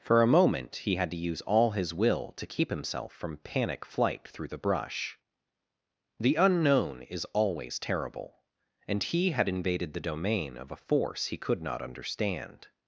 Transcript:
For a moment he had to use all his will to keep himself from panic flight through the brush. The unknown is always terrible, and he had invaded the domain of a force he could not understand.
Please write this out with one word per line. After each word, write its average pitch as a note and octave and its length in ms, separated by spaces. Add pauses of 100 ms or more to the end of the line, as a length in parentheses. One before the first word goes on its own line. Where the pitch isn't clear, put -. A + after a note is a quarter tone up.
For A#2 220
a A2+ 40
moment A#2 500
he F#2+ 180
had F2+ 160
to F2 60
use E2 240
all A2+ 300
his F#2 220
will F2 420
to - 120
keep - 240
himself G#2+ 420
from D#2 240
panic - 480
flight - 420
through - 200
the D#2 100
brush. - 640 (1000)
The B2 140
unknown C#3 720
is E2+ 200 (100)
always E2+ 440
terrible, B1+ 640 (460)
and G2+ 160
he F3 260
had G#2+ 180
invaded F2+ 460
the F2 60
domain D#2+ 580
of C2 160
a C#2+ 60
force - 500
he F2 100
could G#2 240
not - 200
understand. - 880 (180)